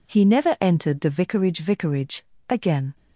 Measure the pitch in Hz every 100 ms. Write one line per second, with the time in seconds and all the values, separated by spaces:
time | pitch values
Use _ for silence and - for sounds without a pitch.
0 | _ 214 196 240 330 - 190 165 151 143
1 | 151 143 185 208 190 165 160 202 165 139
2 | 135 - _ - - 247 185 143 135 -
3 | _